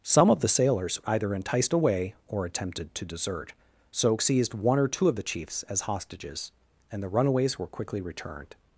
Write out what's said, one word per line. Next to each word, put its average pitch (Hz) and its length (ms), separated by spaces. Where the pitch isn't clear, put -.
Some 175 280
of - 80
the 147 80
sailors 110 600
either 107 280
enticed 98 380
away, 104 420
or 101 180
attempted 85 520
to - 80
desert, 82 480
so 113 280
Seized 127 320
one 113 260
or 139 80
two 175 220
of 120 60
the 101 80
chiefs - 400
as 101 180
hostages, 87 720
and 101 100
the 98 80
runaways 127 480
were - 100
quickly - 320
returned. 80 560